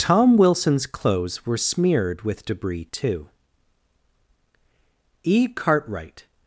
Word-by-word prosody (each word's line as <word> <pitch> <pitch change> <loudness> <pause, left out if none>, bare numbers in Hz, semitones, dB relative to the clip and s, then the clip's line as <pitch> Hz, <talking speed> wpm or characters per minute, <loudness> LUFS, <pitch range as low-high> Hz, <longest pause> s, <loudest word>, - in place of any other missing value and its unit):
Tom 235 +8 +6
Wilson's 175 - +3
clothes 90 -3 -3
were 120 -1 -3
smeared 120 - 0
with 105 -2 -6
debris, 95 -6 -6
too. 80 - -6 1.9
E. 225 +9 +3
Cartwright 150 - -3
140 Hz, 95 wpm, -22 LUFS, -, 1.9 s, Tom